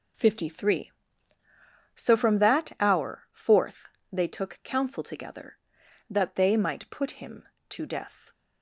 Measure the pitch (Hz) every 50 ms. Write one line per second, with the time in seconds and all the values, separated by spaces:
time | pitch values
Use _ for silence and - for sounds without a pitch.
0 | _ _ _ _ - 220 214 - 170 151 - - - 208 190 147 - - _ _
1 | _ _ _ _ _ _ _ _ _ _ _ _ - _ _ _ _ _ _ -
2 | - - 226 226 - 220 214 202 208 214 254 311 - - - _ 208 208 190 165
3 | 135 120 - - _ _ _ - - - 220 185 - - - - - - _ _
4 | _ _ - 180 175 165 - - 190 185 - _ _ - - 262 269 262 - -
5 | 147 - 151 - - - - - - - - _ _ _ _ _ _ _ - _
6 | _ _ 175 202 190 - _ - 185 190 214 220 196 165 143 - - _ - -
7 | 277 269 - - 147 - - - - - _ _ _ _ - - 156 - 160 -
8 | - - - - - - _ _ _ _ _ _